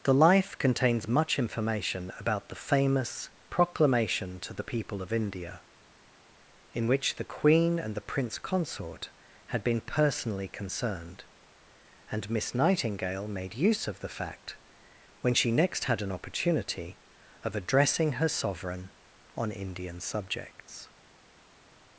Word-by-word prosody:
The 135 Hz, -, +5 dB
Life 185 Hz, +7 st, +7 dB
contains 120 Hz, -4 st, +2 dB
much 155 Hz, +7 st, +3 dB
information 110 Hz, -6 st, -2 dB
about 105 Hz, -3 st, -2 dB
the -, -, -9 dB
famous 135 Hz, -2 st, +1 dB, 0.2 s
Proclamation 120 Hz, -, +2 dB
to -, -, -8 dB
the -, -, -6 dB
People 110 Hz, -4 st, -5 dB
of 95 Hz, -, -8 dB
India, 100 Hz, -6 st, -3 dB, 1.1 s
in 115 Hz, -1 st, -1 dB
which 135 Hz, +3 st, +2 dB
the -, -, -5 dB
Queen 165 Hz, +3 st, +4 dB
and 110 Hz, -10 st, -5 dB
the 105 Hz, -, -4 dB
Prince 125 Hz, -5 st, -3 dB
Consort 185 Hz, -4 st, -4 dB, 0.4 s
had -, -, -3 dB
been 120 Hz, -1 st, +2 dB
personally 115 Hz, -9 st, 0 dB
concerned, 95 Hz, -3 st, -5 dB, 0.9 s
and 110 Hz, -1 st, -4 dB
Miss 110 Hz, -1 st, -1 dB
Nightingale 105 Hz, -, +1 dB
made 95 Hz, -1 st, -6 dB
use 205 Hz, -, +2 dB
of 105 Hz, -, -6 dB
the -, -, -6 dB
fact -, -, -8 dB, 0.6 s
when 125 Hz, -, +3 dB
she 120 Hz, -1 st, +4 dB
next 160 Hz, +10 st, +2 dB
had 120 Hz, -4 st, +1 dB
an 100 Hz, -1 st, -3 dB
opportunity 90 Hz, -, -2 dB, 0.5 s
of -, -, -3 dB
addressing 140 Hz, -, +4 dB
her 160 Hz, +6 st, +1 dB
Sovereign 90 Hz, -, -3 dB, 0.5 s
on 115 Hz, -, -1 dB
Indian 90 Hz, -3 st, -8 dB
subjects. 95 Hz, -1 st, -6 dB
115 Hz, 130 wpm, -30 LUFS, 95-140 Hz, 1.1 s, Life